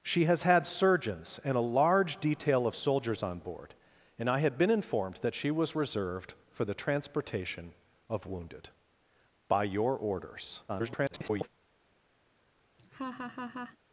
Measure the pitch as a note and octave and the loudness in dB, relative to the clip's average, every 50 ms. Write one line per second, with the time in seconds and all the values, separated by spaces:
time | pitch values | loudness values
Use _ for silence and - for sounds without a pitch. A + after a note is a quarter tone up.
0 | _ - - F3 D#3+ D#3+ F3 D3 - F3+ F3+ F3 C#3+ - - - G3 F#3+ F#3 E3+ | _ 0 2 4 6 6 4 4 6 6 6 6 6 2 0 4 4 6 4 4
1 | - A2+ F#2+ D#2+ E2+ - - - - C#3 C3 A#2+ A#2 A#2+ A#2 C3 D3+ E3 F#3 G3 | 2 -4 -6 -6 -8 -12 -12 -6 -4 0 0 2 2 2 4 4 6 6 6 4
2 | F#3+ E3 C3+ - - D3+ D3+ - - D3+ C3+ B2+ B2 A2+ - - - D3 C3+ C#3 | 4 0 -2 0 0 0 0 2 2 2 4 4 4 2 -2 0 0 2 2 2
3 | B2 A#2 A2 - G#2+ F#2 F2 F2 - F#2 E2 - C#2+ - - _ _ _ _ _ | 0 -2 -2 -2 -2 -4 -4 -6 -8 -10 -10 -10 -14 -18 -20 _ _ _ _ _
4 | _ _ _ - A#2 B2 B2+ C3+ D#3 D3 B2 B2+ E3+ G#3 A3+ G#3+ - - - A2 | _ _ _ -4 -2 0 0 2 2 0 2 2 2 4 4 0 0 0 -2 -2
5 | F#2+ F#2+ F2+ - - A#2+ - - - C#3+ D3+ D#3+ E3 D3 - D#3 D3 - - G#2+ | -2 -2 -6 -4 -4 -4 -2 -2 -2 -2 0 0 0 0 0 -2 -2 0 -2 -2
6 | G2 F2+ F2+ F#2 - - - - _ _ _ - A#2+ G2+ G2 - - D3 C#3+ D3 | -2 -2 -4 -6 -8 -12 -20 -20 _ _ _ -4 -4 -2 -2 -4 -2 -2 -2 -2
7 | C#3+ - - D3+ - - - G2+ F#2 - - - E2+ E2+ - _ _ _ _ _ | -2 -4 -4 -4 -4 -2 -6 -6 -4 -6 -8 -10 -12 -16 -18 _ _ _ _ _
8 | _ - A2+ G#2 - F#2 F#2+ F2+ E2+ E2 - C2 - - _ _ _ _ _ _ | _ -6 -6 -4 -4 -6 -8 -8 -8 -12 -14 -16 -16 -18 _ _ _ _ _ _
9 | _ _ _ _ _ _ _ _ _ _ F#2+ G2+ G#2+ G#2 F#2+ G2+ A2 B2+ C3+ - | _ _ _ _ _ _ _ _ _ _ 2 2 2 2 0 2 2 2 0 0
10 | G#2 G#2+ F#2+ F2 D2+ - - - - - - - - - G#2 F#2+ A#2 A2+ A#2+ - | 0 -2 -2 -2 -4 -10 -14 -14 -14 -14 -14 -16 -8 -6 -4 -4 -4 -4 -2 -2
11 | C#3 C#3 - - - - G#2+ G2 F#2 - _ _ _ _ _ _ _ _ _ _ | -2 -2 -2 -8 -4 -4 -2 -4 -4 -8 _ _ _ _ _ _ _ _ _ _
12 | _ _ _ _ _ _ _ _ _ _ _ _ _ _ _ _ - _ - - | _ _ _ _ _ _ _ _ _ _ _ _ _ _ _ _ -20 _ -12 -10
13 | C4 C4 B3 B3+ B3+ A#3+ - C4 B3 A#3+ A#3 B3+ B3 B3 - _ _ _ | -10 -10 -8 -10 -12 -10 -10 -10 -12 -10 -10 -12 -12 -12 -16 _ _ _